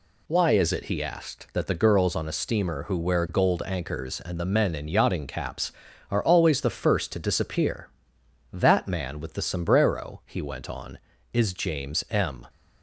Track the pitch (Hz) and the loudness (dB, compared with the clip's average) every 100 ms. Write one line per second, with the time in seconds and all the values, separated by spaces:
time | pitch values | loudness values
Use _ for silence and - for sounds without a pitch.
0 | _ _ _ 170 165 107 85 - - 82 | _ _ _ 2 6 6 4 0 -2 -2
1 | 73 - - - - 90 85 82 110 101 | -2 -6 -12 -16 -6 -4 -2 2 4 6
2 | 90 85 78 - - 110 90 73 - 90 | 4 0 -4 -6 -2 0 0 -4 -2 -2
3 | 85 90 85 - 95 87 - 95 85 73 | 2 0 2 2 2 2 -2 -4 -4 -6
4 | 65 - - 85 87 104 101 78 76 95 | -6 -8 -6 -4 0 2 2 0 0 2
5 | 120 87 73 - 71 - - - - - | 2 0 -4 -6 -6 -6 -10 -10 -20 -20
6 | - 101 - 175 165 139 123 - - 90 | -4 -2 4 4 4 4 0 0 2 2
7 | - - 101 - 107 - 135 - - _ | 0 -4 -2 -2 -2 0 0 -2 -12 _
8 | _ _ _ _ _ 95 131 196 - 87 | _ _ _ _ _ 2 4 4 0 -4
9 | 65 76 78 - - 90 85 135 135 65 | -4 -6 -6 -6 -4 -2 2 4 4 0
10 | - - _ 95 73 65 - 65 64 67 | -8 -14 _ -6 -6 -8 -8 -10 -10 -16
11 | _ _ _ 120 107 90 92 73 69 76 | _ _ _ 0 0 -2 -4 -4 -4 -6
12 | - 107 82 65 - _ _ _ | -2 0 0 -4 -14 _ _ _